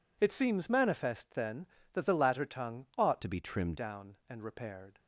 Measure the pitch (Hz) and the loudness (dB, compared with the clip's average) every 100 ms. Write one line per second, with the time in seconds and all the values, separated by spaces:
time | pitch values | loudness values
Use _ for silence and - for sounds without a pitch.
0 | _ _ 208 - 254 196 165 247 247 160 | _ _ 0 2 2 0 2 2 2 2
1 | 127 117 - - 110 117 185 _ _ - | -2 -4 -6 -4 -4 -6 -12 _ _ -2
2 | 165 170 131 127 147 - 120 117 135 - | 2 4 4 4 -4 -6 -8 -8 -10 2
3 | 196 135 95 87 - 104 87 78 107 101 | 4 4 -2 -4 -2 -2 -2 -2 -6 -8
4 | 98 101 _ 117 107 - 117 95 98 98 | -14 -20 _ -10 -10 -8 -10 -10 -16 _